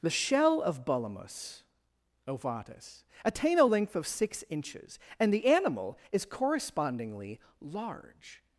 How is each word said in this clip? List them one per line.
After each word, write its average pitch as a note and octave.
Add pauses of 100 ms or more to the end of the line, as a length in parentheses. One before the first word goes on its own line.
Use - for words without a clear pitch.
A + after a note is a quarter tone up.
The E3
shell D#4
of C#3
Bulimus G#2 (640)
ovatus A#2+ (220)
attain E4
a D4
length G#3
of D#3+
six -
inches - (200)
and G#3
the A3
animal B3 (140)
is G3
correspondingly A#2+ (200)
large. - (160)